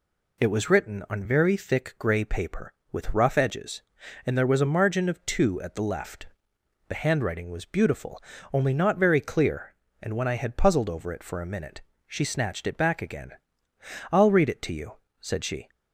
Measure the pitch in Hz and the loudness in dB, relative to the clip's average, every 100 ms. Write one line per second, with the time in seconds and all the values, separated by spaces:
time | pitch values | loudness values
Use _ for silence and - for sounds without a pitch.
0 | _ _ _ _ 117 107 - 196 147 101 | _ _ _ _ 0 0 2 2 2 -10
1 | - 104 98 139 175 196 - 131 - _ | -6 -6 0 2 2 0 0 -2 -2 _
2 | 113 107 107 - 85 - - _ _ - | 0 2 0 -2 -2 -8 -12 _ _ -6
3 | - 104 127 - 131 - - - _ _ | -2 2 4 2 0 -4 -12 -16 _ _
4 | - - - 127 127 135 139 165 196 180 | -20 -8 -2 0 2 4 2 4 2 2
5 | 180 175 - - 127 90 87 - 107 87 | -2 -4 -6 0 0 0 -8 -4 -4 -4
6 | - - - _ _ _ _ _ _ - | -8 -14 -20 _ _ _ _ _ _ -4
7 | 151 160 104 82 87 85 - 180 220 - | 0 0 -2 -4 -10 -12 -6 2 2 2
8 | - - - - - 139 135 135 190 185 | -6 -16 -20 -20 -4 0 2 2 0 4
9 | 185 151 - - 127 73 - _ _ _ | 4 4 2 2 2 0 -10 _ _ _
10 | 110 110 127 120 117 - 196 165 101 82 | -8 -4 -4 -4 -6 4 6 6 -2 -6
11 | 87 82 - 90 87 98 76 - - _ | -8 -10 -8 -8 -6 -8 -10 -16 -20 _
12 | _ - 147 - 107 90 98 - 160 160 | _ -4 -4 -2 -4 -4 -6 0 -2 -2
13 | 85 71 65 - _ _ _ _ - - | -8 -10 -12 -20 _ _ _ _ -18 -16
14 | - 180 214 196 135 - - 78 76 - | 0 4 6 6 2 -2 -8 -8 -10 -16
15 | _ _ - 87 - 71 - _ _ | _ _ -6 -6 -4 -8 -12 _ _